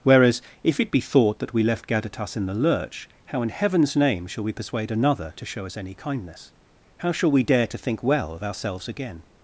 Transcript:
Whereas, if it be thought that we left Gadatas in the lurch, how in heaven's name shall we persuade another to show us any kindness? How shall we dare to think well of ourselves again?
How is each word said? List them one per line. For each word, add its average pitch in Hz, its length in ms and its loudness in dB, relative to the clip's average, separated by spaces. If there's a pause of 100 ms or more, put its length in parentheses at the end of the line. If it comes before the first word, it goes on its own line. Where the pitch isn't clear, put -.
Whereas, 127 380 8 (220)
if 160 160 2
it 226 100 -2
be 131 120 2
thought 110 400 2
that - 120 -6
we 113 100 2
left 110 260 -2
Gadatas 107 500 -4
in 98 80 -2
the 95 80 -4
lurch, 117 560 -2 (160)
how 131 160 -4
in 113 80 -2
heaven's 175 480 2
name 104 300 2
shall 107 160 -8
we 107 100 -2
persuade 110 380 -6
another 110 440 0
to - 100 -12
show 98 200 -8
us 90 100 -10
any 95 180 -10
kindness? 104 580 -10 (460)
How 175 140 -2
shall 160 200 2
we 135 120 4
dare 120 240 2
to 110 100 -10
think 113 240 -4
well 120 300 0
of 87 120 -10
ourselves 98 440 -6
again? 110 360 -10 (200)